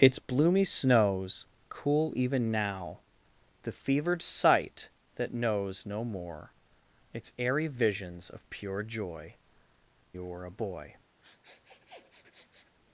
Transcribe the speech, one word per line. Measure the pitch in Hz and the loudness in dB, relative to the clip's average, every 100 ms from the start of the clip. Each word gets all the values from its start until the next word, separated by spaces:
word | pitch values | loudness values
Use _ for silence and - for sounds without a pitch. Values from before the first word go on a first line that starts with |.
Its | 131 - | 8 6
bloomy | - 127 165 190 | 0 2 4 4
snows | 190 - 131 120 104 95 95 - - _ _ | 2 2 6 6 6 2 -4 -8 -10 _ _
Cool | - 143 147 156 | -6 0 2 0
even | - 127 131 113 | -2 0 0 0
now | 110 104 95 85 - _ _ _ _ _ _ | 0 -2 -4 -10 -12 _ _ _ _ _ _
the | - | -10
fevered | - - 139 160 175 | -6 -2 0 0 -2
sight | - - 170 117 78 - - _ _ - | 0 4 6 4 2 -12 -14 _ _ -6
that | 120 | -4
knows | 120 120 104 98 95 | -2 0 0 -2 -6
No | 101 104 | -6 -6
more | 120 98 87 78 - _ _ _ _ _ _ | -4 -6 -8 -10 -14 _ _ _ _ _ _
its | 123 - - | -10 -10 -4
airy | 123 143 160 | -2 0 -2
visions | 123 113 95 92 87 - | 2 2 2 -8 -10 -12
of | - - | -14 -14
pure | - 101 98 | -10 -6 -6
joy | 110 110 95 80 82 - _ _ _ _ _ _ _ | -4 -6 -6 -8 -12 -18 _ _ _ _ _ _ _
You | 90 | -10
were | 90 87 90 | -8 -8 -10
a | |
boy. | 101 104 85 73 - _ _ - - - - - - - - - - - - - - - _ _ | -6 -6 -6 -12 -18 _ _ -20 -20 -20 -20 -20 -20 -20 -20 -20 -20 -20 -20 -20 -20 -20 _ _